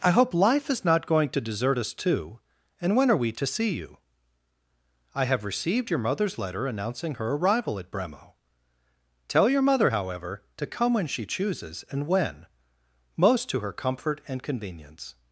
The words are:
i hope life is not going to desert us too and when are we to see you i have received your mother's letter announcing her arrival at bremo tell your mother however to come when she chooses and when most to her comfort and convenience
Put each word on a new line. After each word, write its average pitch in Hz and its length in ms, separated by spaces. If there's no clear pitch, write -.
i 180 80
hope 180 220
life 233 380
is 247 120
not 165 220
going 156 240
to 123 180
desert 120 300
us 120 160
too 110 460
and 190 180
when 262 140
are 143 120
we 117 100
to - 120
see 208 300
you 76 240
i 135 120
have 123 180
received 185 480
your 170 80
mother's 151 400
letter 98 260
announcing 120 500
her 113 180
arrival 175 440
at 90 160
bremo 90 440
tell 185 220
your 269 120
mother 262 280
however 92 560
to - 120
come 240 260
when 190 140
she 127 180
chooses 160 640
and 139 160
when 117 400
most 226 300
to 127 100
her 98 120
comfort 135 560
and 131 160
convenience 87 720